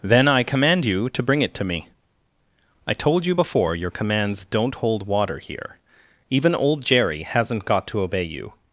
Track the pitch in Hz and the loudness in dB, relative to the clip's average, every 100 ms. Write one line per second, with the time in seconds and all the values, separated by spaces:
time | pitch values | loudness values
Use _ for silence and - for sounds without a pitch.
0 | 98 120 143 135 120 135 147 180 131 95 | 6 4 6 2 2 0 2 2 0 0
1 | 120 - 131 147 117 - 98 85 - _ | -2 -2 0 0 0 -2 -4 -4 -8 _
2 | _ _ _ _ _ _ _ _ - - | _ _ _ _ _ _ _ _ -6 -2
3 | 147 175 170 180 170 123 85 85 90 - | 0 0 0 -2 0 0 0 -2 -6 -4
4 | 107 107 104 101 - 110 120 135 117 110 | -2 0 -2 -4 -4 -2 -2 -2 -2 -2
5 | 101 101 98 69 - - - - _ _ | -2 -2 -2 -4 -10 -12 -12 -16 _ _
6 | _ _ _ 135 165 160 139 151 131 123 | _ _ _ 2 2 2 0 0 2 2
7 | 101 78 78 120 113 113 - 101 - 107 | 2 -2 -2 0 0 -4 0 -2 0 -4
8 | 92 95 85 71 50 - _ | -2 -2 -4 -8 -12 -16 _